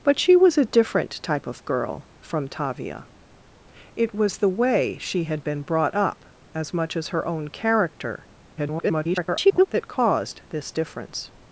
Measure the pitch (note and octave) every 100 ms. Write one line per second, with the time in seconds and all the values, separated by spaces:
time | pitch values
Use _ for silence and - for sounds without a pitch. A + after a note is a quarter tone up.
0 | - C#4+ - F4+ F#4 D4+ B3 A#3 A3+ F#3
1 | C#3+ - - D3 - A#2+ - B2+ B2 C#3+
2 | C3+ - - D#3+ C3+ - C#3+ C3 F#2 -
3 | - - - - - - - - - -
4 | A3+ G#3 G#3 - G3 F#3+ B3 G#3+ A#2+ -
5 | - F#3 D#3 D3+ D3 D3 C#3 D#3+ D3+ G3+
6 | G3 - - - - D#3+ D#3 E3+ D#3+ E3
7 | D#3 E3+ - D#3+ D3+ - A3+ A3 E3+ -
8 | A#2+ - - - - - D3 D#3 G#3 D#3+
9 | D#3 D#3 E3+ F3 G4 - F#4+ G3 - -
10 | A#3 B2+ G2+ - - D#3 - - D#3+ C3+
11 | - - - - -